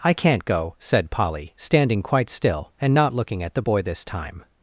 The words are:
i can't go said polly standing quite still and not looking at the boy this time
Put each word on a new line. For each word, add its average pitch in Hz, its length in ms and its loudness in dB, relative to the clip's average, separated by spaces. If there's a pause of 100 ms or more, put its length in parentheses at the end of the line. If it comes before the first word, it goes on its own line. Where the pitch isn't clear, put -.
i 175 100 4
can't 135 320 2
go 85 340 -2
said 92 320 0
polly 78 440 -2
standing 123 460 2
quite 127 280 0
still 80 420 -2 (100)
and 139 120 2
not 147 200 4
looking 110 300 -4
at - 100 -6
the 127 80 -2
boy 107 220 2
this 87 240 -6
time 80 400 -10 (180)